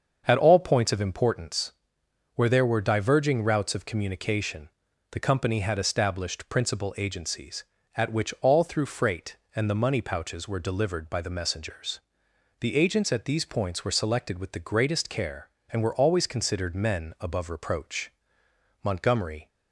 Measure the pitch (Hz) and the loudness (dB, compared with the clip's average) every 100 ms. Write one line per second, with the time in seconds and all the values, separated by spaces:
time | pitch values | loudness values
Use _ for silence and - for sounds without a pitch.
0 | _ _ - 120 151 180 180 131 113 104 | _ _ 2 6 8 8 6 2 4 0
1 | 101 - 120 98 82 - - _ _ _ | -2 0 0 0 -6 -6 -6 _ _ _
2 | _ _ _ - 120 127 127 113 104 104 | _ _ _ 0 4 4 4 2 2 2
3 | 101 151 147 127 107 107 98 101 - 110 | 4 2 4 0 2 2 0 -6 -4 -2
4 | 101 92 - 104 - 80 76 _ _ _ | -2 -4 -2 -2 -2 -10 -16 _ _ _
5 | _ - - 135 120 113 98 101 95 - | _ -4 0 2 2 0 0 0 0 0
6 | 101 92 90 - - 127 117 98 101 - | 0 0 -6 -8 -2 -2 0 -2 -4 -4
7 | 101 92 85 - 67 - - _ _ - | -4 -4 -8 -8 -10 -14 -16 _ _ -4
8 | 113 110 107 - 131 151 165 - 139 - | -2 0 -4 0 4 4 4 -2 -4 0
9 | 117 85 - - _ - 104 104 123 139 | 0 0 -10 -18 _ -2 0 2 2 0
10 | - 87 85 87 92 95 95 92 107 85 | -2 -6 -6 -10 -6 -6 -4 -2 -2 -2
11 | 78 90 85 87 85 78 - - - - | -4 -6 -4 -4 -4 -6 -8 -10 -10 -10
12 | _ _ _ _ _ _ 120 135 185 214 | _ _ _ _ _ _ 0 2 2 2
13 | 202 117 - 156 - - 92 87 101 - | 0 -2 -2 -4 -2 -4 -4 -4 -2 -2
14 | 110 120 - 90 92 90 - 104 135 160 | 0 -2 -2 -8 -6 -10 -2 0 2 0
15 | - - 82 69 - _ _ 113 110 - | -4 -4 -4 -6 -16 _ _ 0 0 4
16 | 147 180 - 117 - 98 90 87 110 92 | 4 4 0 -2 -2 -2 -2 0 0 -2
17 | 82 - 87 90 85 82 - 85 - - | -6 -8 -6 -6 -6 -10 -4 -4 -4 -10
18 | - _ _ _ _ _ _ _ 104 95 | -10 _ _ _ _ _ _ _ -4 0
19 | 123 120 85 78 - _ _ | 2 2 0 -8 -16 _ _